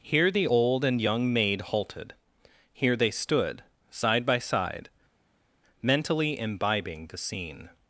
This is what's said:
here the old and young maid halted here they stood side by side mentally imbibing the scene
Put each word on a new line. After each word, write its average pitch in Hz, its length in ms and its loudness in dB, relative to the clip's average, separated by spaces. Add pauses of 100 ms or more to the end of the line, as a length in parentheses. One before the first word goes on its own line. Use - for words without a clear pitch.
here 165 300 2
the 185 160 0
old 127 400 4
and 123 160 2
young 117 320 2
maid 101 280 2
halted - 520 -4 (580)
here 123 240 2
they 113 160 2
stood 98 520 -2 (280)
side 120 340 0
by 123 140 2
side - 500 -4 (920)
mentally 151 580 0
imbibing 101 680 -4
the - 100 -16
scene 85 520 -10 (200)